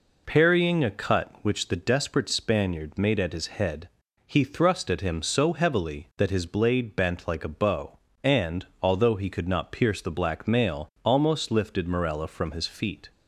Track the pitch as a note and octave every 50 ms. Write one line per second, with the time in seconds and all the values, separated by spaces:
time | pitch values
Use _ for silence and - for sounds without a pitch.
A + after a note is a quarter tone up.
0 | _ _ _ _ _ - - D3+ D#3+ E3+ F3 F3 F3 F3 F3 E3 C#3+ G#2+ - -
1 | - - A2+ F2+ - - - - - G#2+ G2 - - - F#2+ E2+ - - A#2+ C#3+
2 | - - - C#3+ A#2 - - - - - A2 G#2+ G2+ F#2 F2 D#2 D#2 D2+ - -
3 | G2+ G#2 A2 G2+ F#2 E2 E2+ E2 D#2+ - - - G#2 F2 D2+ D2 F2 - _ _
4 | _ _ _ _ _ _ - D3 C3 - - - D#3 F3+ F3+ - - - F#2 E2
5 | G2 F2+ E2 D#2+ D#2 - - - C#3+ E3 E3 C3+ E3 E3+ C3+ G2+ E2 D#2+ D2 D2
6 | D#2+ _ _ - G#2 F#2+ G2 F#2 E2+ E2 - G#2 A2 A#2 B2+ B2+ A#2+ G#2+ - -
7 | F#2 F2+ F2 - - - E2+ D#2+ - D#2 D#2 _ G#2 G#2 F#2 D2 C#2+ - - _
8 | _ _ _ _ - C3+ C#3+ B2 F2+ D#2+ E2+ F#2 - - _ _ - F#2 F#2+ F#2
9 | A#2+ A#2 A2+ F#2 G2 F#2 - - E2+ F2+ F#2 E2 D#2 - - - B2+ A2+ G2 -
10 | - F#2 D#2 E2+ F2 E2 D#2+ - - G#2+ A2+ B2 A#2 F#2+ D2+ C#2 - - _ _
11 | _ A2+ B2 C#3 D3+ D#3 D#3+ C#3+ - - A2+ A2 G2+ - - G2 E2+ F2 F2 F2
12 | F2 D#2+ D2+ D2+ D#2 D#2 - - F#2 D#2+ D2+ E2 D#2+ - - - A#2 G#2 E2 -
13 | - - _ _ _